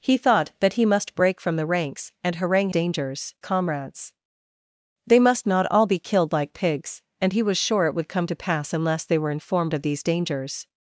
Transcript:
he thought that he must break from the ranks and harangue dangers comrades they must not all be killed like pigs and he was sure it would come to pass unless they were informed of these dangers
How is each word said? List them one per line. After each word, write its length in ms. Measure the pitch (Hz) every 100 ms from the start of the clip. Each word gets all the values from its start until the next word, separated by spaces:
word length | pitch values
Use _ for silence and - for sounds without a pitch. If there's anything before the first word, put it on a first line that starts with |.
he 160 | - 262
thought 340 | 262 202 151 _
that 140 | 196
he 120 | 233
must 300 | 220 202 -
break 240 | - 185 185
from 160 | 180
the 100 | 160
ranks 460 | 156 175 151 135 - _
and 120 | 180
harangue 360 | 170 180 190 196
dangers 640 | 175 175 165 135 135 - _
comrades 720 | - 190 175 143 139 - - _ _ _ _ _ _ _ _ _ -
they 120 | 240
must 280 | 247 247 202
not 200 | 185 185
all 160 | 208 220
be 120 | 185
killed 340 | - 202 160
like 220 | 156 143
pigs 480 | - 180 147 - - _ _
and 120 | 190
he 100 | 196
was 160 | 208 185
sure 280 | - 214 160
it 80 |
would 140 | 160 156
come 180 | 190 170
to 80 |
pass 380 | 165 - 160 143
unless 320 | 160 160 160
they 140 | - 160
were 120 | 151
informed 440 | 151 - 185 165
of 80 | 147
these 200 | 147 143
dangers 640 | - 170 170 139 135 - - _